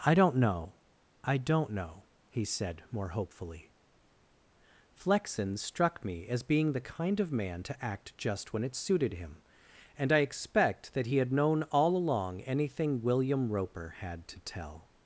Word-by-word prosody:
"I 150 +3 +7
don't 185 -4 +7
know 100 -10 +2 0.5
I 135 +2 +2
don't 155 +1 +2
know," 95 0 -7 0.2
he 115 - -2
said 100 -5 -3
more 100 -6 -4
hopefully. 85 0 -8 1.2
"Flexen 110 - 0
struck 170 - 0
me 90 -5 -7
as 125 0 -2
being 155 0 +3
the 130 -3 -2
kind 180 - -2
of 195 -6 +1
man 95 -8 -3
to 135 +5 -9
act 100 -4 -7
just 100 -1 -4
when 110 0 -1
it 130 0 -4
suited 175 - +1
him, 80 -3 -12 0.5
and 140 +1 +1
I 155 - +9
expect 145 - +1
that 130 -2 0
he 135 +4 +1
had 130 -1 +3
known 155 +3 +4
all 155 +3 +4
along 110 - 0
anything 140 +1 -1
William 130 0 +2
Roper 85 -5 -4
had 85 -2 -9
to - - -12
tell." - - -11
125 Hz, 165 wpm, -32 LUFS, 95-150 Hz, 1.2 s, I